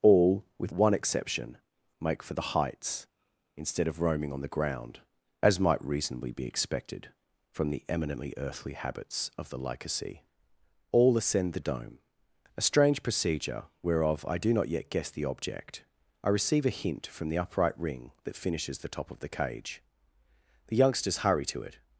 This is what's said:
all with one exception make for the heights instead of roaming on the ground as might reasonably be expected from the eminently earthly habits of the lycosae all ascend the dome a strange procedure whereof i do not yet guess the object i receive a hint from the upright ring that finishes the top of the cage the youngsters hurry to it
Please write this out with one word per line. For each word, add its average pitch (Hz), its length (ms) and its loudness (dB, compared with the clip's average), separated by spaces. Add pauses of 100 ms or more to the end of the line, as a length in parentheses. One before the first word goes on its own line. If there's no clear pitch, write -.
all 95 440 8 (120)
with 95 160 -4
one 104 200 4
exception - 640 -4 (440)
make 80 220 -2
for - 120 -10
the - 200 -4
heights - 520 -2 (500)
instead 80 300 -2
of 78 140 -4
roaming 76 320 0
on 69 80 -6
the 71 80 -8
ground 65 520 -4 (420)
as 98 160 6
might 87 240 4
reasonably 65 480 -4
be 64 160 -6
expected - 640 -6 (420)
from 76 200 0
the 69 180 -4
eminently 73 480 -4
earthly 69 380 -8
habits - 640 -8
of 76 100 -10
the 67 100 -8
lycosae 62 600 -8 (720)
all 120 260 6
ascend 92 380 0
the 76 120 -6
dome 58 300 -6 (640)
a - 40 -2
strange 143 400 4
procedure 76 640 -2 (160)
whereof 80 460 2
i 87 100 -2
do 107 160 2
not 90 160 2
yet 80 220 -4
guess 80 180 -2
the 73 160 -6
object - 600 -8 (380)
i - 60 2
receive 135 380 2
a 117 100 0
hint 78 300 -4
from 78 240 -6
the 82 80 2
upright 87 400 2
ring 64 320 -6 (140)
that - 120 -8
finishes 80 440 -4
the - 120 -10
top - 180 -8
of - 100 -12
the 71 80 -8
cage - 540 -6 (840)
the 110 100 0
youngsters 127 480 2
hurry 80 220 4
to - 160 -6
it - 160 -14 (200)